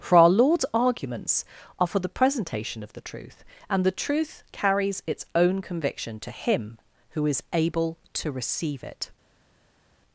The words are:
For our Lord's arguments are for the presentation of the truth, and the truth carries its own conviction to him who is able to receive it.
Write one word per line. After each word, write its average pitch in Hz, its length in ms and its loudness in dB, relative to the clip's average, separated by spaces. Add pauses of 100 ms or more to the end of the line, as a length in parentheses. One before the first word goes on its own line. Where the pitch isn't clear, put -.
For - 160 4
our 170 120 10
Lord's 262 440 4
arguments 226 720 -2 (340)
are 180 80 2
for 196 120 -2
the 175 100 -4
presentation 208 720 -2
of 107 120 -12
the - 120 -16
truth, - 400 -14 (240)
and 185 160 0
the 185 60 6
truth - 500 -2 (100)
carries 196 540 0
its - 300 -4
own 180 260 4
conviction 147 600 -4
to 123 100 -10
him 117 480 -2 (320)
who 151 160 0
is 143 160 0 (100)
able 165 440 0 (180)
to - 160 -4
receive 131 520 -4
it. - 280 -12 (1040)